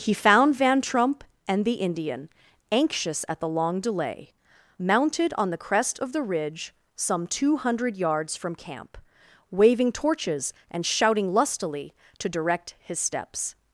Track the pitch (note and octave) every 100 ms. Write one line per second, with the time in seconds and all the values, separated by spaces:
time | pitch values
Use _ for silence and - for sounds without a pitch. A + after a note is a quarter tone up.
0 | - G3+ G#3+ G#3 C#4+ B3+ C4 C4+ - B3
1 | B3 C#4+ - _ - G3 G#3 A#3+ F#3 E3
2 | D#3 B2 D3 _ _ _ _ A3 D#4 -
3 | F3 D3+ - D#3+ D#3+ D#3+ E3 F#3 A3+ F#3
4 | C#3 - - _ _ _ _ - F3+ G#3+
5 | D4+ - E4+ - G3 - - G3+ B3 -
6 | C4+ D4+ A#3+ E3+ D3+ D#3+ - _ _ -
7 | - F3+ E3+ - C#4 D4+ B3 A#3 B3 G3
8 | E3+ D#3 D#3+ - F3+ E3+ - B2+ - -
9 | _ _ _ _ _ F#3 A3 A#3+ B3 -
10 | D4 D#4 - C#3+ - - _ E3+ F3 -
11 | A3 G#3+ F#3+ G3 C#4+ - F3 C#3+ C#3+ _
12 | _ _ G3 E3+ D#3+ E3+ - _ - E3+
13 | - C#3 - - - - _